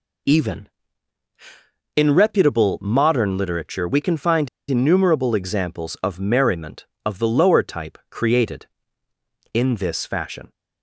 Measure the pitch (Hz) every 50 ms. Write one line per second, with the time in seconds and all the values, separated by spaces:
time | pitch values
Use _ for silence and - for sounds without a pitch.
0 | _ _ _ _ _ 135 147 160 127 110 82 - 101 _ _ _ _ _ _ _
1 | _ _ _ _ _ _ _ _ - - - - _ _ _ _ _ _ _ 151
2 | 151 151 139 165 208 220 - 202 165 147 110 117 107 98 90 - 98 101 110 135
3 | 143 160 156 131 107 98 95 95 98 87 87 85 80 - - 95 90 87 113 147
4 | - - 170 147 - 175 165 160 147 131 _ _ _ - 135 120 127 143 175 190
5 | 190 180 160 131 139 123 113 101 90 90 104 101 92 87 80 87 82 80 - -
6 | - 101 90 90 98 101 117 131 135 120 92 82 80 76 62 - - _ _ _
7 | _ 107 98 92 117 113 113 131 170 196 175 127 98 - - 85 78 76 _ -
8 | _ _ - - 117 113 117 123 113 - 78 71 - _ _ _ _ _ _ _
9 | _ _ _ _ _ _ _ _ _ _ - 117 127 131 123 95 95 87 80 -
10 | - - - 87 80 - - - - - _ _ _ _ _ _